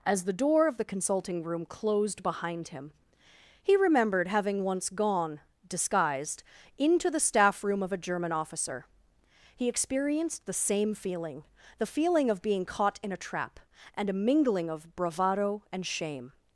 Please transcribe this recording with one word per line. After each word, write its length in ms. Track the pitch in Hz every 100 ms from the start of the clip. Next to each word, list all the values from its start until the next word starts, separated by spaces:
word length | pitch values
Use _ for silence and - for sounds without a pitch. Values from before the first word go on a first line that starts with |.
As 180 | - 196
the 100 | 180
door 340 | 185 285 311 320
of 100 | 233
the 80 |
consulting 580 | 214 196 - 190 180 175
room 220 | 165 170
closed 580 | 165 - 214 208 208 -
behind 460 | 185 160 170 170 160
him, 220 | 143 147 _ _ _ - - - _
he 140 | -
remembered 520 | 392 381 285 220 190 175
having 360 | 208 202 196
once 260 | 190 185 -
gone, 500 | 190 208 190 165 147 _ _ -
disguised, 760 | 180 - 196 160 135 151 - - - - -
into 340 | 294 339 359
the 80 | 302
staff 440 | - 220 202 -
room 200 | 202 202
of 100 | 185
a 40 | 190
German 340 | 170 175 170
officer. 560 | 160 160 160 - 127 - _ _ _ _ _ -
He 140 | _ 247
experienced 800 | 240 - 269 285 302 330 - -
the 60 |
same 420 | 180 - 202 214
feeling, 480 | 208 190 175 165 139 - _ - -
the 80 |
feeling 460 | 214 - 330 339 254
of 100 | 190
being 240 | 214 196
caught 340 | 180 - 202 -
in 80 | 202
a 60 | 185
trap, 420 | - 165 127 - _ - -
and 140 | - 202
a 40 |
mingling 560 | 190 214 302 262 190 165
of 260 | 160 165
bravado 680 | - 175 160 185 196 202 208 _
and 140 | 185
shame. 480 | 175 - 156 139 123 _ _